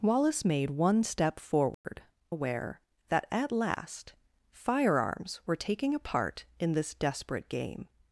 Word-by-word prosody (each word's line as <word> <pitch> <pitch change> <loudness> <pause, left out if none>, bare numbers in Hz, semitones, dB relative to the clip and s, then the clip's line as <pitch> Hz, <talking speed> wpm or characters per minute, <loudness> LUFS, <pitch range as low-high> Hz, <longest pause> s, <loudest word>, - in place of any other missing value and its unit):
Wallace 275 +8 +4
made 145 -7 +2
one 180 +10 +5
step 160 -7 0
forward 140 -4 0 0.3
aware 130 -8 -4 0.3
that - - +2
at 265 +7 0
last 230 -1 -2 0.4
firearms 245 -6 +1
were 170 -1 0
taking 215 - -1
a 295 - 0
part 480 +9 -2 0.2
in 170 -1 +2
this 155 0 -1
desperate 140 -4 -3
game. - - -6
190 Hz, 135 wpm, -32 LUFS, 155-245 Hz, 0.4 s, one